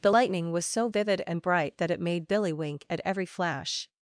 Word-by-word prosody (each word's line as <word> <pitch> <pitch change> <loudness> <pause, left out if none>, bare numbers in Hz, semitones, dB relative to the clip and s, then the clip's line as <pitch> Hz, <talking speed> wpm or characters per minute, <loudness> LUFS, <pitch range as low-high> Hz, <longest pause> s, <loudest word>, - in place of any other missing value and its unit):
The 200 - +6
lightning 190 -6 +5
was 170 0 0
so 230 +6 +1
vivid 210 -3 +1
and 170 0 -3
bright 175 -5 +2
that 170 -1 0
it 175 - -1
made 170 -2 -2
Billy 200 -4 +2
wink 150 -2 -6
at 170 - -2
every 195 -1 0
flash. 175 -2 -2
175 Hz, 220 wpm, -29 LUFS, 170-200 Hz, -, The